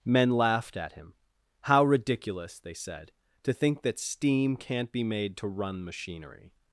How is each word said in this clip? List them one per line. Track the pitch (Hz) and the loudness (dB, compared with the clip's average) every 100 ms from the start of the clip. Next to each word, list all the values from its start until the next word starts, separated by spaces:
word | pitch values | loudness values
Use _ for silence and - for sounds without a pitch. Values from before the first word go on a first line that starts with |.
Men | 117 127 123 | 4 4 6
laughed | 120 117 113 - 95 | 4 4 2 -2 -8
at | 80 | -10
him." | - 80 _ _ _ _ _ | -12 -20 _ _ _ _ _
How | - 143 | 4 6
ridiculous," | 143 139 113 120 110 92 85 - | 6 4 2 -2 -4 -6 -10 -12
they | 87 | -14
said," | 85 - 78 82 _ _ _ | -12 -10 -12 -14 _ _ _
to | - | -2
think | 123 147 143 | 2 0 2
that | 127 - | -2 -4
steam | - - 143 135 135 131 | -8 -2 0 2 2 -2
can't | - 123 120 | -4 -6 -4
be | 123 | -4
made | 113 107 101 92 | -2 -2 -4 -4
to | 104 | -8
run | 98 98 95 | -4 -6 -6
machinery | 87 - - 82 73 50 - _ _ | -10 -10 -12 -12 -14 -18 -20 _ _